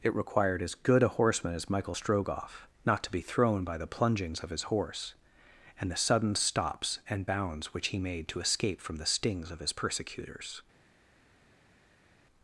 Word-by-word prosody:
It - - +2
required 95 -3 +1
as 85 - -4
good 130 -1 +5
a 120 - +7
horseman 110 -8 +2
as 80 -1 -6
Michael 95 -3 -2
Strogoff 100 +2 -2 0.2
not - - +3
to - - -5
be 90 - -2
thrown 105 0 +2
by 85 -1 -5
the 80 0 -7
plungings 95 -9 0
of 80 - -8
his 80 -2 -3
horse, - - -2 0.7
and 95 -2 -2
the 85 - -6
sudden 110 -3 +4
stops - - +1
and 100 -3 -4
bounds 90 -5 -3
which 90 - 0
he 100 - -4
made 90 -4 -5
to - - -5
escape - - +1
from 80 - -8
the 80 - -10
stings 90 -5 +1
of 85 - -11
his - - 0
persecutors. - - -5
95 Hz, 175 wpm, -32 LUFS, 85-105 Hz, 0.7 s, a